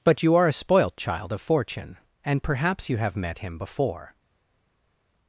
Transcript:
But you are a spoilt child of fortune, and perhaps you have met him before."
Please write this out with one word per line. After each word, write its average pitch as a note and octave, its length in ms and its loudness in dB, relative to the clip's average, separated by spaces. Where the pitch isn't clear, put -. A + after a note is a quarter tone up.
But D#3+ 200 4
you D#3+ 100 6
are F3 140 6
a D3+ 60 2
spoilt E3+ 440 2
child G#2+ 340 -6
of G#2 80 -4
fortune, G#2 600 -4
and C#3+ 180 0
perhaps D#3+ 460 -2
you C3 80 0
have G#2 220 -2
met E2+ 220 -6
him E2+ 180 -8
before." F#2 560 -4